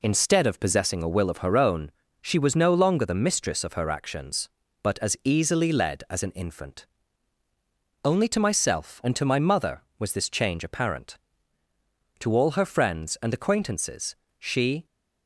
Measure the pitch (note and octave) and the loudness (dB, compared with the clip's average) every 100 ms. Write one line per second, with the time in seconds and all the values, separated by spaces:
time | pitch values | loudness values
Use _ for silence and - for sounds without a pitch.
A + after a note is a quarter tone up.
0 | A2 G2+ - G3 C3 - G2+ G2 F#2+ F2+ | 2 2 4 4 4 0 2 2 2 -2
1 | E2 F#2+ F#2+ E2 F2+ A2+ B2+ E2 D2 _ | 0 2 0 0 2 4 2 0 -6 _
2 | _ _ - F3 C#3+ D#3+ E3+ F3+ F#3 E3+ | _ _ -2 0 2 4 4 4 4 2
3 | F2+ F2+ C#3 - - D2+ E2+ - D#2+ D2+ | 0 0 0 0 -2 -4 -6 -4 -4 -4
4 | - D#2+ C2+ - - _ _ _ G#2 G2 | -8 -12 -8 -8 -8 _ _ _ -4 -2
5 | A2 - C3+ D3+ D#3+ E3 E3 D3 E2 C#2+ | -2 -2 0 0 2 2 2 2 0 -4
6 | - - F#2+ F2 F2 - C#2 - - _ | -8 -6 -6 -6 -10 -8 -14 -16 -20 _
7 | _ _ _ _ _ _ _ _ _ _ | _ _ _ _ _ _ _ _ _ _
8 | C#3 F3+ A3+ A3+ G#3 G#3 D3+ E2 - - | 0 2 2 2 2 2 2 0 -4 -6
9 | B2 B2 C#3 C3+ E3 G3+ E2+ C2+ _ _ | -2 0 2 2 2 2 0 -6 _ _
10 | G#2 G2+ - - G#2+ E2+ E2 - A#2+ C#2 | -4 -2 -4 0 -2 -2 -8 -4 -4 -4
11 | - - _ _ _ _ _ _ _ _ | -10 -20 _ _ _ _ _ _ _ _
12 | _ _ A#2 A2+ D3+ D3 F#3+ - A2+ D#2+ | _ _ 0 2 2 2 0 2 0 0
13 | D#2+ - A2+ - - G#3 F#3+ F#2+ - B1 | -6 -4 -4 -2 0 0 -2 -4 -6 -8
14 | - - _ _ - C3 B2 D3 - _ | -10 -12 _ _ -4 0 0 -2 -8 _
15 | _ _ | _ _